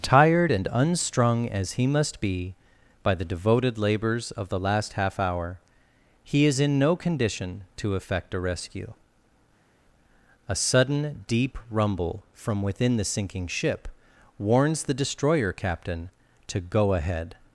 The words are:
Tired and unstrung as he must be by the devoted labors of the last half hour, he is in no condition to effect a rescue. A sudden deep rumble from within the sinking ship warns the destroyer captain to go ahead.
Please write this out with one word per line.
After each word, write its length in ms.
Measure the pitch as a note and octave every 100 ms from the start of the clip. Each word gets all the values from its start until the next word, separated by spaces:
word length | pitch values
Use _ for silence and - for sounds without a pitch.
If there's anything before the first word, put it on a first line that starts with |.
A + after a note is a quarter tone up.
Tired 500 | - C3 D#3 E3+ E3+
and 180 | G2+ F#2
unstrung 760 | A#2 D3+ F3 - - A#2+ A#2 A#2
as 240 | G#2 F#2
he 120 | - B2+
must 340 | D3 D3+ -
be 360 | G#2 F#2 F2+ - _ _ _ _
by 100 | G#2
the 120 | F2+ F2
devoted 520 | F2 G2+ A#2+ B2+ A2
labors 540 | G#2 G#2+ A2+ A#2 -
of 180 | - F#2+
the 100 | F#2+
last 340 | F#2+ G#2+ -
half 260 | - F#2+ -
hour, 400 | F#2+ F2+ E2+ F2+ _ _ _ _ _ _
he 240 | - C#3+ D3
is 140 | C3
in 200 | C#3+ C#3+
no 160 | C#3 F3
condition 680 | F3 D#3 A2 - F#2 F#2 F#2+ -
to 200 | G#2+ F#2+
effect 380 | - F#2 -
a 60 | F#2+
rescue. 540 | F2+ F2 - F#2+ F#2+ - _ _ _ _ _ _ _ _ _ _ _ _ _ _ -
A 80 | F#2+
sudden 680 | - B2+ C3 C#3+ D3 B2+ F#2+
deep 300 | A2+ C3 - -
rumble 540 | A2 G#2 F#2 E2+ F#2+ -
from 280 | - - G2+
within 360 | G2+ G2 B2 A#2+
the 80 |
sinking 420 | G2 - G2 G2 F2
ship 400 | - D#3 G#2 - - _ _ - -
warns 460 | G#2 B2 D3 D#3
the 100 | -
destroyer 580 | C3 C#3 - C#3 E3 G2
captain 580 | - F#2+ E2 - E2 E2+ _ _ _ -
to 140 | G#2
go 320 | F2 A2 G#2
ahead. 420 | F#2 D#2+ E2 D#2+ - _